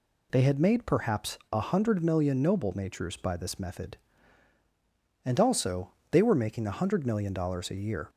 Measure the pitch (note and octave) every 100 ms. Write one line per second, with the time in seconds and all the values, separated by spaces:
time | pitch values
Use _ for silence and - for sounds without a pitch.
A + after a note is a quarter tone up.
0 | _ _ _ B2+ C3 C#3 F3+ A#3+ - B2+
1 | - G#2 - - _ A2 - F#3 A3 G3
2 | E3 D#3+ D3 C3 C#3+ G3+ G2 G2 F#2+ -
3 | F2 - F#2 F2 F2+ - F2+ - F2 -
4 | _ _ _ _ _ _ _ _ _ _
5 | _ _ C3 B2 A#3+ A3+ - F2+ F2+ _
6 | _ D#3 A#3 E3 A2 - G#2+ F2+ F#3+ G3+
7 | B2+ G#2+ G2+ F#2+ F2+ F2+ - G2 G#2 F#2+
8 | -